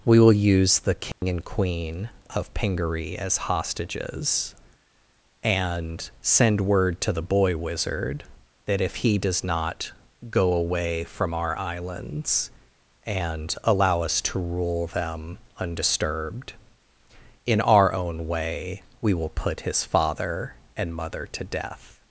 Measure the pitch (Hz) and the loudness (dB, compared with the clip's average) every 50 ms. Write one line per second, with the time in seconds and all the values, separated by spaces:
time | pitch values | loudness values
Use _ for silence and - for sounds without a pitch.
0 | - 120 117 113 113 113 107 104 101 104 98 95 95 95 - - - 101 92 - | 6 8 8 10 10 10 8 8 6 6 6 6 6 4 2 2 0 -2 -2 -2
1 | - - - _ 92 92 90 87 - - - - 98 90 87 85 85 80 80 90 | -6 -12 -8 _ -4 -2 -2 -4 -6 -4 -2 -2 0 0 -2 -4 -4 -6 -6 -6
2 | 101 123 - - _ - - 104 - - - - - 101 92 87 87 80 82 82 | -8 -8 -10 -18 _ -6 -6 -6 -6 -4 -4 -2 0 0 0 0 0 -2 -2 -2
3 | 80 80 90 - 98 95 - - - - 92 85 - - - - 87 - - - | -4 -6 -6 -6 -4 -4 -4 -4 -2 -2 -2 -2 -2 -4 -6 -6 -6 -6 -6 -8
4 | - - - 80 151 - - - - - - - - - _ _ _ _ _ _ | -8 -6 -6 -4 -4 -2 -2 -2 -4 -6 -12 -20 -20 -20 _ _ _ _ _ _
5 | _ _ _ _ _ _ _ _ - 113 98 92 92 87 87 85 82 82 80 - | _ _ _ _ _ _ _ _ -2 0 0 0 0 -2 -2 -4 -4 -6 -6 -8
6 | - - - - - - - - 123 110 107 101 98 95 101 95 92 90 87 - | -10 -14 -16 -8 -2 0 2 4 4 4 4 2 2 2 4 4 4 2 0 0
7 | - - 87 - 90 - 98 101 98 92 87 80 85 80 85 - - 92 - 82 | -2 -2 -2 -2 -2 0 2 4 4 2 0 -2 -4 -4 -4 -4 -4 -4 -4 -4
8 | 107 127 143 147 - - - - - _ _ _ _ - 98 95 95 92 - - | -4 -4 -6 -6 -10 -14 -20 -20 -20 _ _ _ _ -2 0 0 0 -2 -2 0
9 | - 117 104 101 92 95 90 - - 90 85 82 80 82 - - - - - - | 2 2 2 4 2 0 -2 -2 -2 -2 -2 0 -2 -4 -4 -6 -10 -12 -12 -20
10 | _ _ _ _ - 117 107 110 92 90 90 87 85 85 87 87 87 85 82 82 | _ _ _ _ -16 -2 2 2 4 4 4 2 2 0 0 0 0 -2 -2 -4
11 | 82 - - - 101 82 82 82 85 80 80 - 95 90 87 87 90 92 90 - | -4 -8 -4 -4 -2 -2 0 -2 -2 -2 -4 -4 -4 -6 -6 -6 -8 -8 -8 -8
12 | - - 147 151 151 - - - - - - - _ _ _ _ _ _ _ _ | -8 -8 -8 -6 -4 -2 -2 -2 -2 -6 -12 -20 _ _ _ _ _ _ _ _
13 | _ 117 101 95 87 85 80 80 78 80 - - - 113 104 95 98 92 90 85 | _ -4 -4 -2 -2 -2 -4 -4 -6 -6 -8 -2 2 2 4 4 4 4 4 2
14 | 82 82 - - - - - 95 87 85 87 87 87 87 85 85 85 85 - 92 | 0 0 -2 -2 -2 -2 -4 -2 -2 -2 -2 -2 0 0 0 -2 -2 -2 -2 -4
15 | 85 82 82 80 80 82 87 - - - _ - 92 87 85 82 82 - - - | -4 -4 -6 -8 -8 -10 -12 -12 -14 -20 _ -6 -6 -4 -4 -2 -2 -2 0 0
16 | - 78 78 78 78 80 101 120 - - - - - _ _ _ _ _ _ _ | -2 -2 -2 -4 -6 -6 -8 -10 -12 -14 -18 -20 -20 _ _ _ _ _ _ _
17 | _ _ - - - - - _ _ - 110 107 107 - 113 101 98 90 92 95 | _ _ -20 -20 -20 -20 -20 _ _ 0 2 2 4 6 6 8 6 6 2 0
18 | 90 85 82 82 82 80 85 82 80 82 82 - 78 90 92 92 - - - _ | -4 -4 -4 -6 -4 -2 -2 -2 -2 -2 -4 -6 -6 -8 -10 -10 -12 -20 -12 _
19 | - 107 95 82 80 80 - - - 90 80 - - 90 80 - - - - 87 | 0 0 0 0 -2 -2 -4 -2 -2 -2 -4 -2 -4 -4 -4 -4 -2 2 2 2
20 | 80 78 73 - 92 87 85 90 113 135 - - - - _ - 98 85 82 82 | 2 2 0 -2 -4 -4 -4 -6 -6 -10 -12 -18 -20 -12 _ -6 -6 -4 -4 -6
21 | 82 82 87 82 73 - - - - - - 82 - - - - - - - _ | -6 -6 -6 -8 -10 -10 -10 -10 -8 -6 -6 -6 -6 -8 -10 -14 -18 -20 -20 _
22 | _ _ | _ _